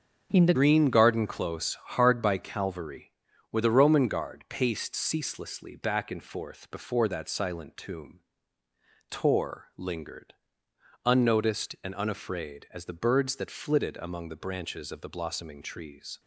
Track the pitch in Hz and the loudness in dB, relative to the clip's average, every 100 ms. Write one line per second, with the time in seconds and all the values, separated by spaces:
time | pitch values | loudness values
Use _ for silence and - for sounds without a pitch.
0 | _ _ _ 185 170 139 143 156 147 113 | _ _ _ 6 6 6 6 6 6 8
1 | 113 117 107 - 87 82 - - - - | 6 6 -2 -2 -4 -4 -6 -8 -6 4
2 | 123 120 110 98 - 107 98 90 80 67 | 4 4 2 0 -4 -2 -2 -4 -10 -10
3 | - _ _ _ _ 110 110 120 147 151 | -16 _ _ _ _ 0 4 6 6 6
4 | 123 87 73 - _ - 127 107 - - | 4 0 -4 -12 _ -2 -2 -2 -8 -8
5 | - 160 - - 87 - 87 - 110 104 | -4 -4 -6 -10 -12 -12 -14 -6 -2 -2
6 | - 90 - 92 78 - - - - 120 | -4 -10 -8 -8 -8 -14 -14 -14 -4 0
7 | 110 85 78 - 95 85 73 - - 85 | 0 -2 -6 -4 -4 -4 -10 -14 -10 -10
8 | 69 90 _ _ _ _ _ _ _ _ | -10 -20 _ _ _ _ _ _ _ _
9 | _ - 151 113 73 - - - 92 85 | _ 0 2 2 0 -10 -16 -8 -6 -6
10 | 73 65 - _ _ _ _ _ _ _ | -8 -14 -18 _ _ _ _ _ _ _
11 | 123 127 120 110 110 104 - - 95 95 | 2 4 4 4 2 -2 -10 -10 -12 -4
12 | 104 104 - 90 78 71 - 87 - 82 | -4 -4 -6 -6 -6 -12 -14 -12 -12 -2
13 | 117 135 131 - 95 - - 147 - 110 | 2 2 0 -6 -8 -8 0 0 0 -6
14 | 87 87 82 80 95 92 85 82 73 78 | -8 -6 -8 -8 -6 -6 -6 -10 -10 -10
15 | 80 85 82 - 82 73 - - 78 71 | -10 -6 -6 -6 -10 -12 -12 -12 -12 -14
16 | - - | -16 -16